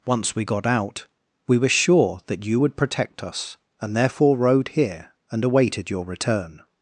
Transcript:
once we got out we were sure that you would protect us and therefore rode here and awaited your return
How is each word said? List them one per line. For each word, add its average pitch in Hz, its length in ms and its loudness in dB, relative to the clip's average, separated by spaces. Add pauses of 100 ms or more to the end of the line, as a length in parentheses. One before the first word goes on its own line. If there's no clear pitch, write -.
once 120 300 -2
we 110 80 -2
got 101 240 -2
out 113 400 -2 (400)
we 123 120 4
were 127 100 2
sure 117 580 4
that 104 200 -8
you 113 140 0
would 143 180 0
protect - 460 -4
us - 340 -10 (240)
and 107 160 -4
therefore 131 400 2
rode 123 320 2
here 92 440 -4 (180)
and 113 140 -2
awaited 123 460 0
your 92 140 -4
return 90 580 -4 (200)